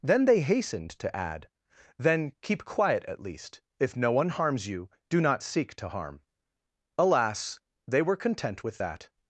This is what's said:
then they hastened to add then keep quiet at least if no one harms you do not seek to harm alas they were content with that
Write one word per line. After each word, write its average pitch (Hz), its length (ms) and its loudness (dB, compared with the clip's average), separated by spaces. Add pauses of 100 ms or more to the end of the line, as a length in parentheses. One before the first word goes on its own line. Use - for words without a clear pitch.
then 233 220 4
they 233 160 6
hastened 131 560 -2
to - 180 -6
add 80 320 -6 (520)
then 156 420 2
keep - 240 -4
quiet 165 400 0
at - 140 -10
least - 420 -14 (180)
if 135 160 0
no 120 160 2
one 143 180 2
harms 139 380 -2
you 92 220 -8 (200)
do 170 120 2
not 143 220 2
seek - 340 -4
to 95 140 -10
harm 78 340 -10 (760)
alas 131 640 2 (300)
they 131 120 4
were 175 140 2
content 185 480 -4
with 110 160 -8
that 85 320 -6 (220)